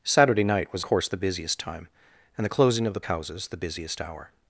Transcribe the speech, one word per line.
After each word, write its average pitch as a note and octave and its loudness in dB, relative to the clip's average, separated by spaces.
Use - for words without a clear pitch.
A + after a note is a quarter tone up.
Saturday B2 6
night G2+ 2
was F2+ -6
course - 2
the G2 -4
busiest F2 -4
time E2 -12
and A2 -2
the G#2 -2
closing A#2+ 4
of G#2 0
the G2+ -4
houses E2+ -4
the F#2 -10
busiest E2 -8
hour. D#2+ -10